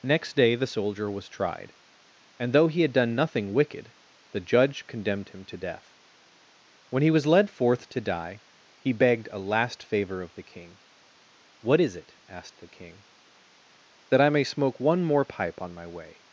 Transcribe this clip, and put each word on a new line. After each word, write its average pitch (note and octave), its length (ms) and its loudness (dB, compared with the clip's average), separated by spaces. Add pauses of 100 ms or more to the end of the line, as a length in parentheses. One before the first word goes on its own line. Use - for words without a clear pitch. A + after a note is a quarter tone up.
Next D3 320 -2
day A#2+ 200 6
the B2+ 120 -2
soldier G#2 460 -4
was G2 160 -8
tried, F2+ 480 -6 (640)
and A#2+ 140 -2
though D#3 160 6
he D#3+ 140 0
had C3+ 100 0
done A#2+ 240 2
nothing G#2 360 -2
wicked, - 380 -2 (400)
the G#2 80 -6
judge B2+ 480 0
condemned G2+ 420 -4
him F#2+ 180 -18
to G2 100 -14
death. F2 400 -12 (920)
When C3+ 140 0
he D#3+ 80 4
was D3+ 160 2
led F#3+ 240 4
forth B2 380 0
to - 120 -6
die, F#2 420 -6 (340)
he C3 160 -2
begged A#2 380 2
a G#2 80 -10
last G#2+ 440 -2
favor F#2+ 400 -4
of E2+ 120 -14
the F#2 80 -16
King. F2 360 -20 (800)
"What C#3 220 2
is G#2+ 160 0
it?" - 180 -18 (140)
asked - 300 -18
the F2 100 -20
King. F2+ 340 -20 (1040)
"That C3 120 4
I C#3+ 80 6
may D3 160 2
smoke C#3 340 -2
one E3 240 2
more D3 220 2
pipe - 360 -6
on F2+ 140 -10
my E2+ 120 -14
way." E2 360 -16 (100)